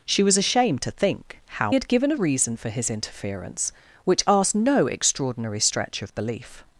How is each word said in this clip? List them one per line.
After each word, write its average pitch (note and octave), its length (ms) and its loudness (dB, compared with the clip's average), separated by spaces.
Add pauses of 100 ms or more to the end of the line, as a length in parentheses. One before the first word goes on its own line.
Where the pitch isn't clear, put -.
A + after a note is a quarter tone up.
She - 180 2
was G3 140 6
ashamed G3+ 460 2
to - 80 -6
think - 540 -4
how - 280 -2
had C4 140 2
given C4 240 2
a D#4 60 -2
reason F3 420 0
for - 120 -8
his A#2 220 -4
interference, G2 800 -6 (320)
which F#3 220 2
asked G3 280 4
no A3 320 4
extraordinary A#2 760 -2
stretch - 420 -2
of - 120 -12
belief. A2+ 500 -8 (140)